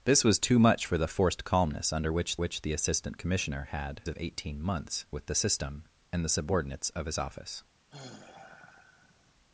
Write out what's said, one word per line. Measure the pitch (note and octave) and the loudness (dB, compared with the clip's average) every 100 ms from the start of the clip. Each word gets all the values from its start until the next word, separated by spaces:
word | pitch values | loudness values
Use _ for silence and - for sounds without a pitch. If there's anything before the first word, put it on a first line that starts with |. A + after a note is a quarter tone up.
This | - C#3+ | 4 6
was | A#2 G2+ | 6 4
too | - B2 | 4 8
much | A2+ - - | 8 6 0
for | E2+ | 0
the | D#2 | 0
forced | - F2+ - | 4 2 2
calmness | - F#2 E2 C#2+ - | 0 2 2 0 -2
under | D#2+ D#2 | 0 0
which | E2 E2 - | 0 -2 -2
which | E2+ - | -4 -2
the | D#2 | -4
Assistant | D2+ - E2 - - | -2 0 -2 -4 -6
Commissioner | E2 F#2 - C#2 D2 | -2 0 -2 -6 -6
had | D2+ C#2+ C#2+ E2+ | -6 -6 -6 -8
of | D2+ | -6
eighteen | E2+ - - D2 | -6 -6 -8 -4
months | E2+ F#2 - - - | -2 -2 -4 -10 -8
with | D2 | -10
the | - | -2
system | - G#2 - C#2+ D2 - _ _ | 0 0 0 -2 -8 -14 _ _
and | F2 | -4
the | D#2+ | 0
subordinates | - D2+ F#2+ C#2 C2+ - | -2 2 0 0 -6 -6
of | F2 D#2 | -6 -4
his | - | -4
office. | C#2 - - - _ _ _ D3 C3 G#2+ G2 G2+ - - - - - _ _ _ _ _ _ | -6 -8 -14 -16 _ _ _ -18 -16 -18 -20 -20 -20 -20 -20 -20 -20 _ _ _ _ _ _